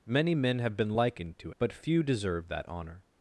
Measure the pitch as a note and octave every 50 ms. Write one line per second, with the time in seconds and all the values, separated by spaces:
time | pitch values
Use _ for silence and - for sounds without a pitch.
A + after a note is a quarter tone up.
0 | _ A2 A#2 C#3 D#3+ E3+ E3+ D3+ B2+ B2 B2 B2 A#2+ A#2 G#2+ G2+ A2 G#2+ G#2+ A2
1 | A#2+ B2 - - F2 E2+ D#2+ - - E2+ - _ A#2+ A#2 - - - D3+ E3 E3+
2 | D#3 C#3 C3 G#2 G2+ F#2+ E2+ E2+ E2+ E2+ E2 D#2 - - F2 F2 E2 D#2+ E2+ F#2+
3 | _ _ _ _